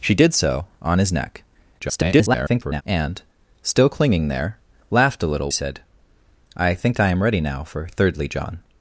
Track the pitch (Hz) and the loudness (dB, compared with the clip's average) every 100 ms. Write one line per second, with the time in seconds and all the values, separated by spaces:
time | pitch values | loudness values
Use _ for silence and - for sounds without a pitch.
0 | - 101 165 - 76 65 - _ - 90 | 0 4 4 4 0 -2 -6 _ 0 2
1 | 98 82 - - _ _ _ _ - - | 2 -2 -6 -12 _ _ _ _ -8 -2
2 | 82 135 - 123 67 120 71 71 - 90 | 2 4 4 0 0 -2 -2 -6 -2 -2
3 | 76 95 _ _ _ _ - - 139 - | -2 -6 _ _ _ _ -2 2 2 4
4 | 147 87 76 65 80 - _ _ _ 117 | 2 2 0 -2 -4 -6 _ _ _ 2
5 | 135 - 85 73 71 - 71 69 _ _ | 2 0 -4 -2 -4 -4 -6 -10 _ _
6 | _ _ _ _ _ - 90 90 120 120 | _ _ _ _ _ -4 -2 0 -2 0
7 | 98 90 107 98 76 67 76 78 85 - | 0 2 0 0 -2 -6 -8 -10 -8 0
8 | 98 76 71 - - 87 _ _ | 0 0 -6 -6 -8 -12 _ _